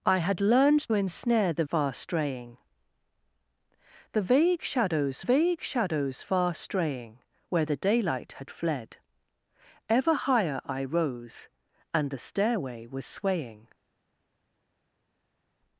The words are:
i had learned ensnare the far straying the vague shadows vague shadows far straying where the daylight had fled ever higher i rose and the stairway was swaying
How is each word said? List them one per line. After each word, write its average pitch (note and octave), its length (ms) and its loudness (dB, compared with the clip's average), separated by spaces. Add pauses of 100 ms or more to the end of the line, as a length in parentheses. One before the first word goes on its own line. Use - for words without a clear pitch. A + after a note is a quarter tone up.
i F#3+ 120 4
had F3+ 240 0
learned C4+ 500 4
ensnare G3+ 600 2
the D#3 100 0
far D3 320 0
straying C3 640 -4 (1600)
the G#3+ 80 2
vague D#4 420 2
shadows D#3 580 0
vague D#4+ 420 2
shadows D3+ 580 -2
far F3+ 320 0
straying C3 680 -4 (280)
where E3 160 2
the D3 160 -2
daylight G3 520 0
had - 180 -14
fled C#3+ 480 -4 (880)
ever B3+ 240 4
higher G3+ 540 2
i C3+ 180 -2
rose C3 640 -4 (460)
and D3 160 2
the C3+ 80 -6
stairway D3 680 -2
was C3+ 220 -6
swaying B2 600 -4 (2000)